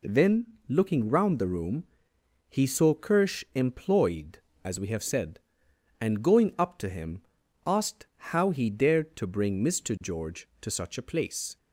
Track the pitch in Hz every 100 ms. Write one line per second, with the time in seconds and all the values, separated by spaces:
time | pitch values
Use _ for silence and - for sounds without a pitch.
0 | - 110 190 220 233 - - 147 202 147
1 | 107 151 202 143 92 90 82 139 - _
2 | _ _ _ _ _ - 135 - 160 151
3 | - 104 98 - - 131 127 - - 196
4 | 107 82 76 - _ _ 95 92 101 110
5 | - 131 82 - _ _ _ _ _ _
6 | 113 104 135 226 214 - 175 - 95 85
7 | 80 87 _ _ _ _ - 202 208 -
8 | - _ - 165 196 139 113 104 135 160
9 | 156 - 98 95 101 95 131 180 - 104
10 | - 82 80 87 - _ - - 87 -
11 | - 165 - - - - _